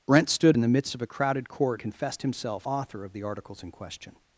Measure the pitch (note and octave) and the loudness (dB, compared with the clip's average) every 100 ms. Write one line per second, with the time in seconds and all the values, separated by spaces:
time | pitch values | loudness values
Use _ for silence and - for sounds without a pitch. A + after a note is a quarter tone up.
0 | - C#3+ - - D#3+ B2 A#2 C3 - B2+ | 6 4 4 4 6 6 4 4 2 -8
1 | A#2 - C#3 C3+ B2 - C3+ A2 A2 - | -10 -2 -2 -2 -6 -2 -2 -2 -8 -6
2 | C#3 - C#3 A#2+ A#2+ G2+ C3 C#3 C3 G#2+ | -8 -4 -4 -4 -6 -6 -4 -4 -6 -10
3 | G2 G2+ G#2 G2+ - G2+ F2+ - F#2+ - | -10 -8 -6 -8 -10 -14 -14 -14 -14 -14
4 | - _ _ | -18 _ _